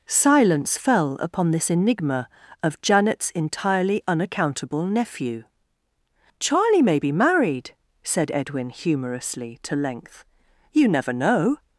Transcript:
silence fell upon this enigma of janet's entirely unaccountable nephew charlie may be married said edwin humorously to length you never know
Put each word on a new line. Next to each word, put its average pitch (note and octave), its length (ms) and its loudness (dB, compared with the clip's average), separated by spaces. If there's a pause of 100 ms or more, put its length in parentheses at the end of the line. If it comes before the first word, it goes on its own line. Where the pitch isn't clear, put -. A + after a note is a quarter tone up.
silence G#3 720 2
fell D#3+ 440 0
upon E3+ 300 -2
this D#3+ 180 -2
enigma E3+ 580 0 (340)
of D#3 200 -2
janet's G#3 500 0
entirely F#3+ 760 -2
unaccountable D#3+ 760 -2
nephew D#3 600 -4 (920)
charlie G4 420 4
may E3+ 180 4
be C#3+ 140 0
married G#3 640 0 (260)
said - 300 -2
edwin C3+ 380 -4
humorously B2+ 920 -6
to - 140 -6
length C3+ 480 -8 (480)
you D4 160 4
never C3+ 260 0
know F#3+ 440 2 (220)